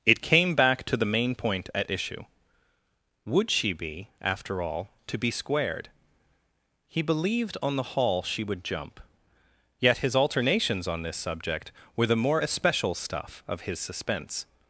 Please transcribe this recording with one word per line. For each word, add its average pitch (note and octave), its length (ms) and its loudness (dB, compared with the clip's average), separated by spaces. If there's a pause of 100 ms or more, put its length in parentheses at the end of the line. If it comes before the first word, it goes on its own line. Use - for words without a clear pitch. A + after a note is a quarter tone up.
It A2+ 160 6
came E3+ 340 4
back C3 300 4
to - 120 0
the G#2+ 160 2
main A#2+ 220 0
point G2 400 -2
at - 160 0
issue: - 320 -4 (1000)
would F#3+ 280 2
she - 200 2
be, E2 380 -8 (120)
after F#2+ 400 -2
all, E2+ 260 -2 (200)
to - 100 -4
be A#2 120 0
squared? B2+ 600 -2 (1000)
He D#3+ 160 -2
believed F#3 580 0
on C#3 140 0
the C3 220 -2
hall G2+ 260 2
she - 220 -4
would G2 180 -4
jump; - 380 -6 (800)
yet B2 160 6
his B2 180 0
alternations C3 720 2
on E2 160 -2
this E2 140 -4
subject E2 560 -4 (240)
were A#2 100 2
the A2+ 160 2
more D3+ 180 2
especial D3 560 0
stuff - 540 -8
of F#2 140 -6
his F2+ 180 -6
suspense. - 640 -6 (260)